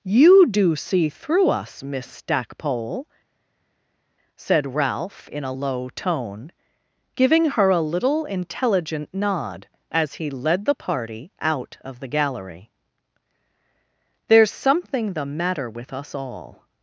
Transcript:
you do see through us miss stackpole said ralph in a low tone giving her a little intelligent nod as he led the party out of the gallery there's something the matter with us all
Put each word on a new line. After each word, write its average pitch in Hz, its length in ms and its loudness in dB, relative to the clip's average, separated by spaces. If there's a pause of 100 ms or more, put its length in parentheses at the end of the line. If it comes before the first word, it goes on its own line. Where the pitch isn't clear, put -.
you 311 440 8
do 190 280 2
see 170 340 0
through 339 400 2
us 110 340 -4
miss 135 240 -6
stackpole 135 1000 -4 (1300)
said 139 400 0
ralph 139 540 -2
in 143 160 -8
a 131 80 -4
low 131 400 -4
tone 123 640 -6 (640)
giving 302 340 2
her 202 200 2
a 175 120 2
little 240 440 -2
intelligent 185 840 -4
nod 156 540 -4 (240)
as 160 260 -2
he 156 140 -6
led 156 360 -2
the 285 100 0
party 120 640 -6
out 147 440 -4
of 127 140 -10
the 127 100 -10
gallery 113 600 -4 (1600)
there's 220 240 6
something 254 600 -2
the 151 120 -4
matter 156 420 -4
with 117 240 -10
us 139 220 -8
all 113 500 -10 (180)